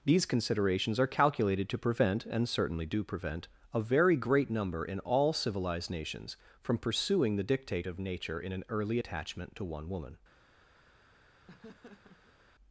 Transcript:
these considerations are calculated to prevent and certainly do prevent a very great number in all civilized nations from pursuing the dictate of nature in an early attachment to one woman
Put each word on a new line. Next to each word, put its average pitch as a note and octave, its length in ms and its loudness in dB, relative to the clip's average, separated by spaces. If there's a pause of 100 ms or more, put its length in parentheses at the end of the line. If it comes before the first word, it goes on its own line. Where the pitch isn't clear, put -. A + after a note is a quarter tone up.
these D#3 220 6
considerations G#2 720 2
are C3 60 6
calculated G#2 640 2
to B2 80 -2
prevent A#2 480 2
and A#2 240 0
certainly D#2+ 380 -2
do G#2+ 160 -2
prevent E2+ 440 -6 (240)
a A#2 80 0
very C#3+ 360 4
great C3 340 2
number F#2+ 340 -2
in F#2+ 180 -4
all C#3+ 300 2
civilized F#2 600 -2
nations D#2 460 -8 (220)
from A#2+ 200 0
pursuing A#2+ 560 2
the G2+ 80 0
dictate G2+ 440 -2
of F2+ 120 -6
nature F2+ 420 -4
in F#2+ 120 -6
an F#2+ 180 -6
early G#2+ 280 -2
attachment F2 600 -6
to G2+ 80 -6
one D#2 260 -6
woman D#2 300 -8 (2500)